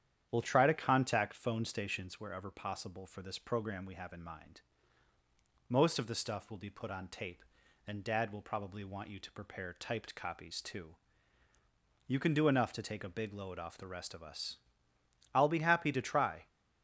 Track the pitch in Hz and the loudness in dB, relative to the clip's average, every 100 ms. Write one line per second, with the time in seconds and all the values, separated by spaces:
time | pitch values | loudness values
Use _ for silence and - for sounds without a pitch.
0 | _ _ _ 120 - 135 139 160 - 131 | _ _ _ -2 6 8 8 6 4 4
1 | 131 113 104 - - 113 113 - 101 - | 6 2 2 -2 -2 -2 -2 -2 -4 -4
2 | 90 - 104 92 98 - 101 95 95 90 | -6 -10 -8 -8 -8 -8 -6 -6 -8 -10
3 | 95 - 92 - - 117 107 95 95 92 | -12 -10 -10 -10 -2 -2 -2 -6 -8 -10
4 | 90 87 82 78 76 - _ _ _ _ | -10 -10 -12 -12 -16 -20 _ _ _ _
5 | _ _ _ _ _ _ _ 123 160 - | _ _ _ _ _ _ _ 6 6 4
6 | 110 113 - 104 - 101 101 - 107 95 | -2 -4 -4 -6 -8 -12 -12 -10 -8 -6
7 | 92 - 98 87 - _ _ _ - 104 | -8 -8 -8 -10 -20 _ _ _ -10 -6
8 | 98 110 113 104 - 107 98 104 98 98 | 0 0 0 -4 -6 -6 -4 -8 -8 -8
9 | 98 98 - - 98 - 90 - - 113 | -8 -10 -12 -14 -12 -10 -10 -10 -4 -4
10 | - - 90 85 85 - - 101 80 - | -4 -8 -8 -8 -10 -10 -8 -10 -10 -16
11 | _ _ _ _ _ _ _ _ _ _ | _ _ _ _ _ _ _ _ _ _
12 | - 131 170 147 156 135 113 - - 107 | -2 2 4 6 6 6 4 -2 -6 -6
13 | 98 98 110 101 95 87 85 - 95 90 | -6 -6 -6 -6 -8 -8 -10 -10 -10 -8
14 | - 87 80 71 - - _ _ _ _ | -8 -10 -12 -8 -10 -10 _ _ _ _
15 | _ _ _ 131 147 160 160 170 156 131 | _ _ _ 6 6 6 6 6 4 0
16 | - 147 117 80 - _ _ _ | 2 2 2 -2 -16 _ _ _